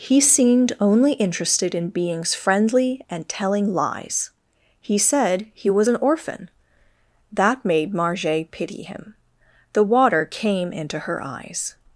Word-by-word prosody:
He 270 +1 +4
seemed 250 -3 +6
only 220 +8 +4
interested 180 -4 0
in 170 0 -4
beings 170 -2 -2
friendly 255 +7 +1
and 165 -3 -10
telling 205 +1 -1
lies. - - -3 0.5
He 210 - -2
said 205 -3 +2
he 200 - -3
was 210 +4 +3
an 240 -1 +3
orphan. 295 +6 -2 0.8
That 215 +5 +1
made 160 0 0
Marget 170 -2 -2
pity 170 - -9
him. 215 +2 -16 0.6
The 210 - +4
water 230 -8 +3
came 190 -5 -3
into 155 -1 -8
her - - -6
eyes. - - -8
200 Hz, 135 wpm, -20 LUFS, 175-245 Hz, 0.8 s, seemed